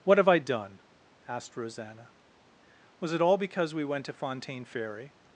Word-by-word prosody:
"What 200 +1 +8
have 195 -1 +7
I 180 -3 +9
done?" 100 - -4 0.5
asked 120 0 -8
Rosanna. 115 -1 -11 0.9
"Was 170 -2 -3
it 170 - +1
all 180 +4 +7
because 185 -5 -2
we 155 -2 -1
went 140 -2 -4
to - - -7
Fontaine 130 -2 -7
Ferry? 110 +4 -8
140 Hz, 170 wpm, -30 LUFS, 115-170 Hz, 0.9 s, I